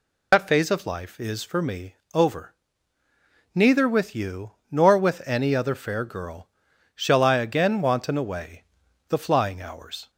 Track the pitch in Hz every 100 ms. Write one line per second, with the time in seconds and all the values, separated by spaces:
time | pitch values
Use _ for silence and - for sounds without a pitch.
0 | _ _ _ 147 - 151 160 196 - 87
1 | 92 - 113 110 - 175 156 92 92 _
2 | _ 160 165 - - _ _ _ _ _
3 | _ _ _ _ _ 180 226 269 262 220
4 | 196 117 98 90 107 _ _ 147 175 202
5 | 185 - - 120 139 135 127 131 - 104
6 | 117 95 87 82 - _ _ _ _ -
7 | - 135 131 127 117 143 190 220 139 123
8 | - 143 113 87 82 87 _ _ _ _
9 | _ 160 - 143 101 92 90 82 - -
10 | -